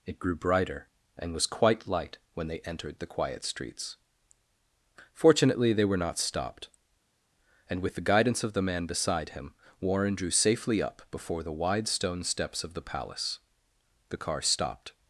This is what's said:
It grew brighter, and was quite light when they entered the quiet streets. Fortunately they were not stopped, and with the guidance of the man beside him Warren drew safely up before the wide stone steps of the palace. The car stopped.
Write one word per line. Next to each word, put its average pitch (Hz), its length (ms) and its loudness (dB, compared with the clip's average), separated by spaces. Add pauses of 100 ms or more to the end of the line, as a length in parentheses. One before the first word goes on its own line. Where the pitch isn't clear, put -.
It 87 140 -10
grew 90 160 0
brighter, 87 540 0 (280)
and 85 160 -6
was 80 120 0
quite - 420 4
light 87 300 -4 (160)
when 82 140 -4
they 82 120 -6
entered 78 400 -10
the - 60 -6
quiet - 380 -4
streets. - 540 -8 (1160)
Fortunately 131 600 6
they 104 120 4
were 98 120 2
not 85 200 -2
stopped, - 520 -6 (1000)
and 92 100 -2
with 90 140 -2
the 87 120 -4
guidance 113 380 4
of 110 80 -4
the 98 100 0
man 90 240 -2
beside 82 440 -2
him 69 240 -12 (260)
Warren 98 340 0
drew 95 160 -4
safely 110 520 2
up - 280 -6
before - 320 -6
the 80 100 -6
wide 90 360 0
stone 90 340 -2
steps - 420 -4
of 82 100 -12
the 82 80 -6
palace. - 560 -6 (720)
The - 60 -6
car 73 260 -4
stopped. - 500 -2 (180)